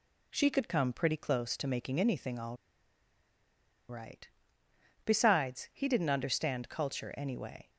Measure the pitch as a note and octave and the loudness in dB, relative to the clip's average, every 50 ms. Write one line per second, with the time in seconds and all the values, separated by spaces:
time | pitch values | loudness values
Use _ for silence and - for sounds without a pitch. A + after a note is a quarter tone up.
0 | _ _ _ _ _ _ - - C#4+ C#4+ - C#4 A3+ - - D#3 C3 B2+ B2 - | _ _ _ _ _ _ -2 2 2 2 2 2 0 2 0 2 2 0 0 0
1 | - D#3+ D#3 - - - C#3 B2 A#2+ A#2 - - - C3+ B2+ B2 - - C3 D3+ | 0 0 0 0 0 0 0 0 0 -4 -4 -4 -2 -2 -2 -2 -2 -2 0 2
2 | G3+ A#3+ F#3 - - C3 B2 A#2+ A#2 A#2 A#2+ - _ _ _ _ _ _ _ _ | 2 2 0 0 -4 -6 -6 -4 -6 -8 -8 -10 _ _ _ _ _ _ _ _
3 | _ _ _ _ _ _ _ _ _ _ _ _ _ _ _ _ _ - A#2+ A#2 | _ _ _ _ _ _ _ _ _ _ _ _ _ _ _ _ _ -12 -10 -10
4 | A2+ - - _ - - _ _ _ _ _ _ _ _ _ _ _ _ _ _ | -10 -12 -14 _ -20 -20 _ _ _ _ _ _ _ _ _ _ _ _ _ _
5 | _ - G#3+ - - A3+ F#3+ D#3 C3+ B2+ B2+ - - - _ - C4+ C4+ C4 G#3+ | _ 2 4 6 8 6 6 6 2 -2 -6 -10 -14 -14 _ -4 0 2 2 2
6 | F3 D3+ C#3 C#3 C#3+ C3+ - - - C#3+ C3 B2 B2 - - - D3+ C#3 - - | 4 2 2 0 0 -2 -2 0 0 -2 -2 -2 -6 -8 -4 -4 -4 -2 -4 -6
7 | - G2 - - C#3+ C#3 B2+ B2 A2+ A2 C#3 - - _ _ | -8 -8 -8 -4 -4 -4 -4 -4 -8 -8 -10 -14 -18 _ _